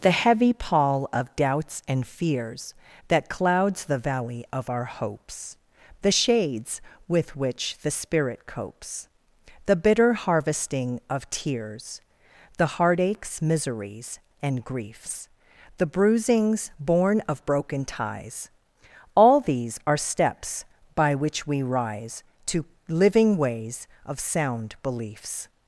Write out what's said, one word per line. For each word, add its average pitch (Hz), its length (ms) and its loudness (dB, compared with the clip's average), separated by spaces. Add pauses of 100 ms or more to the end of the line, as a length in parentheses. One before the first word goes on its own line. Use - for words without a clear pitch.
The 185 100 6
heavy 233 400 4
pall 139 600 2
of 120 220 -4
doubts 143 520 -2
and 131 200 -2
fears 127 680 -4 (360)
That 160 200 2
clouds 185 560 0
the 143 120 0
Valley 123 560 -6
of 127 160 -6
our 120 160 -4
hopes, - 720 -10 (460)
The 202 80 4
shades 185 760 0 (260)
with 170 260 0
which 135 460 -4
the 151 100 -2
spirit 139 540 -2
copes, - 600 -12 (580)
The 196 120 4
bitter 220 360 4
harvesting 147 960 -2
of 139 220 -6
tears, 110 720 -8 (560)
The 170 80 4
heartaches, 175 720 0
miseries, 120 800 -4 (220)
and 135 200 -2
griefs, - 680 -10 (500)
The 180 80 2
bruisings 220 920 2
born 175 480 2
of 147 200 -4
broken 143 400 -2
ties, 107 640 -8 (680)
All 247 240 8
these 120 460 -2
are 147 100 2
steps - 680 -2 (280)
by 147 200 4
which 147 320 -2
we 139 160 0
rise 117 600 -4 (240)
To 165 200 -2 (200)
living 196 520 4
ways 117 480 -4 (180)
of 139 140 -8
sound 120 640 -2
beliefs. 117 640 -8 (220)